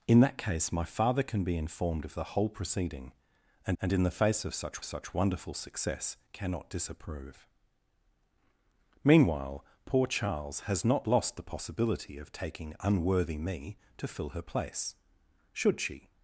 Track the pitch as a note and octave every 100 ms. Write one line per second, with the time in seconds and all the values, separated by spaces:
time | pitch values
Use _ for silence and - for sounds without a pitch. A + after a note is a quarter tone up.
0 | - A#2 C3 - - E2 - E2+ E2 -
1 | A2+ B2+ C3 G#2 F2+ E2+ D#2 - F2 D#2+
2 | D2+ - D#2 - G#2 - F#2 G2+ F2+ C#2+
3 | C2 _ _ _ _ _ - F2+ F#2 F#2+
4 | F2+ - G#2+ A2 F2 - D#2 - - D2
5 | - F2 G2 F#2 - D#2 - - - C2+
6 | - - _ - F#2+ F2+ - F2+ - -
7 | - D2 C2+ - _ _ _ _ _ _
8 | _ _ _ _ _ _ _ _ _ _
9 | C3+ D#3+ G#2 D2 C2+ C#2 _ _ - C3
10 | B2+ - G#2 D2+ D2 - - F#2+ A2 C#3
11 | A2 B2 - - - D2+ - E2 A2+ D#2+
12 | - C#2+ D2 - E2+ - D#2 D#2 G2 G2
13 | E2+ F#2 D#2+ D#2 E2+ E2 D2+ - _ -
14 | C#3+ - D2+ E2 - B2+ E2 - - -
15 | _ _ _ _ _ - G#3+ - - C#2
16 | - _